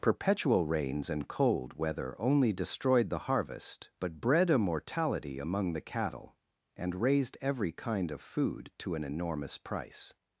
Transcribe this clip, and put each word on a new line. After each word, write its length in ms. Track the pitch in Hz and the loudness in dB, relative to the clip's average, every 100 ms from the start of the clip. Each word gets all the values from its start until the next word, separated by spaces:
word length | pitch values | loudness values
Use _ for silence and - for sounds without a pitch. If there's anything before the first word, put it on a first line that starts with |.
Perpetual 640 | 120 101 - 196 147 104 | 4 2 2 2 4 4
rains 460 | 78 80 69 73 71 | 4 0 0 -2 -2
and 160 | 76 71 | -4 -4
cold 480 | - 135 73 64 | 2 2 2 -2
weather 400 | 73 80 78 65 - | -2 -2 -2 -6 -2
only 340 | 120 143 123 | 2 4 4
destroyed 600 | 95 90 - 131 127 101 | 2 -4 -2 4 4 4
the 80 | 82 | -2
harvest, 720 | - 135 76 57 - - - _ | 0 -2 -2 -8 -12 -16 -18 _
but 200 | 90 78 | -6 -2
bred 300 | 117 156 180 | 2 4 4
a 80 | 135 | 4
mortality 800 | 98 80 - - 156 90 73 67 | 4 0 -2 -4 -2 -2 -4 -6
among 360 | 76 98 92 | -2 0 0
the 80 | 80 | -2
cattle, 540 | - 117 101 64 53 _ _ _ _ | -4 -2 -2 -4 -14 _ _ _ _
and 200 | - 90 | -6 -4
raised 420 | 90 123 143 127 - | 0 2 2 0 -4
every 320 | 135 135 92 | -4 0 -2
kind 380 | - 120 107 85 | -2 -2 0 0
of 100 | 76 | -4
food 520 | - - 127 58 - - | -6 0 0 -2 -10 -8
to 160 | 101 | -4
an 80 | 80 | -2
enormous 560 | 71 76 87 76 69 - | -2 -2 -2 -2 -4 -8
price. 560 | - 95 58 - - - _ _ | -6 -6 -6 -12 -14 -16 _ _